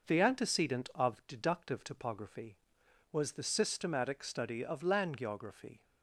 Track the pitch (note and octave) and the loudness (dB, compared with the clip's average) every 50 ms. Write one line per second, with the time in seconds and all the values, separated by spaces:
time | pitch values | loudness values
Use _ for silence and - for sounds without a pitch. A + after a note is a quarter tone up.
0 | _ - E3+ E3 F#3+ B3 C4 - A#3 - - - E3 C3+ C3 B2 B2 - - - | _ 4 6 6 6 6 4 2 0 0 2 2 2 2 2 -2 -2 -6 0 2
1 | B2+ B2 A2 - _ - C#3+ A2+ - D#3+ F3 - _ - C3 A2+ - - A#2 - | 2 2 2 -2 _ -14 -12 -2 0 0 0 0 _ -4 -4 -4 -4 -12 -12 -6
2 | - A#2+ A2 G2 G#2 F#2+ - - A2+ A2 G2 _ _ _ _ _ _ _ _ _ | -6 -6 -4 -6 -10 -10 -10 -12 -12 -12 -14 _ _ _ _ _ _ _ _ _
3 | _ _ - D#3 D3 B2+ - - C#3+ - - - G#3+ - - - - F3 D#3 C3+ | _ _ -2 0 0 0 -4 -6 -4 -2 2 2 2 2 0 -2 -2 0 0 0
4 | B2 B2+ C#3 - - - - - A#2+ A#2 A#2 A#2 B2+ - E3 C3+ E3 F3+ G3 G#3 | 0 0 -2 -4 -6 -6 -4 -4 -2 -2 -2 -4 -4 -4 -4 -2 2 2 2 4
5 | G3 E3+ C#3+ A2+ B2+ G#2+ G#2 G2+ - G#2 - - - - - - _ _ _ _ | 2 0 -2 -2 -2 -4 -4 -4 -6 -12 -12 -12 -16 -16 -16 -18 _ _ _ _